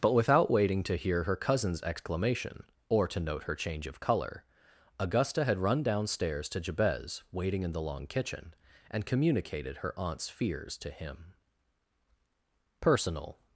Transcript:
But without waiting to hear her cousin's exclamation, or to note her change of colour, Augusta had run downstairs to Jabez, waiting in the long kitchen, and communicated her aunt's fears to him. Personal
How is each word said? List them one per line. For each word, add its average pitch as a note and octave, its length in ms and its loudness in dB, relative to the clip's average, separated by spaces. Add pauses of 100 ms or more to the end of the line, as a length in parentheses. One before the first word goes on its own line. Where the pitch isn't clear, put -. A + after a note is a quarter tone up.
But A2 120 4
without C#3 360 6
waiting G2 340 4
to F#2+ 120 0
hear F2 280 0
her F#2 120 0
cousin's G#2+ 480 0
exclamation, E2+ 800 -2 (260)
or G#2 180 4
to - 120 -4
note D#2 240 -2
her D#2 120 -4
change D#2 300 -6
of D#2 140 -10
colour, D#2+ 440 -2 (560)
Augusta A#2+ 460 2
had G#2+ 140 2
run A2 240 2
downstairs G#2 680 0
to G2 100 -4
Jabez, E2+ 720 -2
waiting F#2+ 300 0
in F2 100 0
the D#2+ 100 -2
long C#2+ 260 -6
kitchen, - 480 -6 (340)
and A2 160 -4
communicated A2+ 720 0
her - 200 -8
aunt's E2+ 320 -4
fears - 500 -4
to F2 100 -8
him. D#2+ 460 -12 (1500)
Personal E2 600 0 (140)